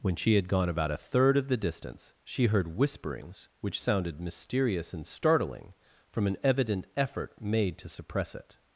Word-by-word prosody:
When 95 -4 0
she 110 +6 +3
had 100 -3 +4
gone 95 -1 +2
about 80 -3 0
a 75 - -2
third 135 +2 +4
of 140 -1 +2
the 130 -2 +2
distance 85 - -6
she 125 - +1
heard 95 -7 +1
whisperings 140 +5 -2
which - - -2
sounded 85 -6 0
mysterious 90 +2 -1
and 80 -4 -7
startling - - +1 0.4
from 105 -3 0
an 95 - -1
evident 125 -8 +2
effort 140 0 -2
made 105 -5 0
to - - -12
suppress - - -4
it. - - -14
100 Hz, 180 wpm, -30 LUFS, 85-125 Hz, 0.4 s, had